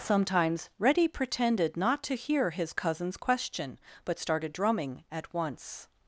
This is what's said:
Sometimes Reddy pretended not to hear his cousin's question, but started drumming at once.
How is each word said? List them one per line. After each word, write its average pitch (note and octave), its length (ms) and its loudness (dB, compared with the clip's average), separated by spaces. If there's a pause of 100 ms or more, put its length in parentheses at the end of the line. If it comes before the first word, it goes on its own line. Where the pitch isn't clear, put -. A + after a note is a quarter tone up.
Sometimes F#3 760 2
Reddy D4 280 4
pretended A#3 680 0
not A3 260 2
to C#4 120 -2
hear C4 340 0
his D#3+ 240 -4
cousin's F3 440 -2
question, F3+ 600 -2 (260)
but E3+ 140 -2
started D#3 380 -2
drumming F3+ 580 -2
at D#3+ 220 -8
once. - 560 -6 (180)